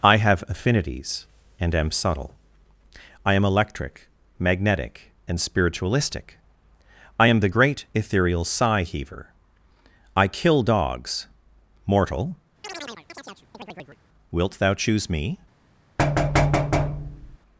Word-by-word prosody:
I 105 +1 +9
have 105 -4 +3
affinities 90 - -2 0.3
and 85 0 -1
am 80 -1 0
subtle. - - -1 0.9
I 100 - +3
am 100 +1 +3
electric, 105 +2 -2 0.3
magnetic, 90 +3 -1
and 85 -1 -4
spiritualistic. 90 - -1 0.8
I 115 - +9
am 115 -2 +6
the 100 - +3
great 130 +8 +2
ethereal 95 -6 0
sigh 110 +2 +2
heaver. 75 -5 -10 0.9
I 95 0 +5
kill 140 - +3
dogs. 80 - -1 0.6
Mortal, 100 - 0 1.9
wilt 85 +3 -3
thou 95 -1 +3
choose 105 0 -1
me?" 75 -4 -4
100 Hz, 90 wpm, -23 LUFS, 85-110 Hz, 1.9 s, I